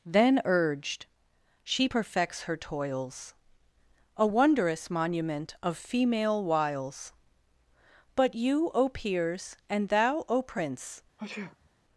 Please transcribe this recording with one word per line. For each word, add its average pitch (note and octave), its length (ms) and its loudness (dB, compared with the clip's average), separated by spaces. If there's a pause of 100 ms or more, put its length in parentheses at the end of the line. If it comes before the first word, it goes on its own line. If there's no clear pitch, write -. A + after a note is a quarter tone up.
Then A#3 400 6
urged, D#3+ 600 0 (580)
she - 240 0
perfects G3+ 600 -2
her E3 120 -4
toils; C#3 800 -6 (800)
A G#3+ 120 2
wondrous G#3+ 640 4
monument E3 720 -2
of E3+ 160 -2
female G#3+ 680 0
wiles! D3 720 -2 (1000)
"But C4 200 2
you, C4+ 400 0
O C4 160 4
peers! F3+ 680 -4 (140)
and G#3 180 -2
thou, A#3 400 2
O B3+ 140 2
prince! D#3 600 -8 (960)